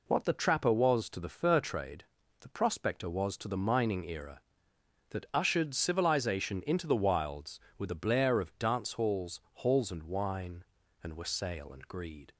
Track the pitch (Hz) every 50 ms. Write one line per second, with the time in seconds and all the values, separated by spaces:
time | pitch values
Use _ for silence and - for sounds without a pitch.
0 | _ - 220 240 - 180 151 - - 190 165 - - 123 113 110 127 131 123 117
1 | 110 - - 92 82 85 - - - 175 170 151 - - - 80 69 67 73 78
2 | - _ _ _ _ _ _ _ - - _ - 233 - - - - 98 90 _
3 | - 87 85 92 98 98 95 - - 104 95 95 98 110 120 127 120 110 101 92
4 | 87 85 82 78 73 71 69 67 _ _ _ _ _ _ _ _ _ _ _ _
5 | _ _ - - - _ - 147 185 - - 170 160 147 127 - - - 175 185
6 | 180 170 156 143 117 117 98 98 - - 101 92 - - 165 180 - 151 135 110
7 | 95 98 90 82 76 73 71 73 71 - - - - - _ - 101 87 90 78
8 | - 107 117 131 135 131 123 107 90 - _ _ 113 110 120 123 104 - - -
9 | 113 107 101 95 90 87 - - _ _ _ - - 123 131 139 117 - 92 80
10 | 76 80 92 98 101 98 95 95 92 90 87 87 90 _ _ _ _ _ _ _
11 | - 85 78 82 85 - - - 101 90 87 78 71 69 67 67 - _ - 92
12 | 87 82 78 73 69 - _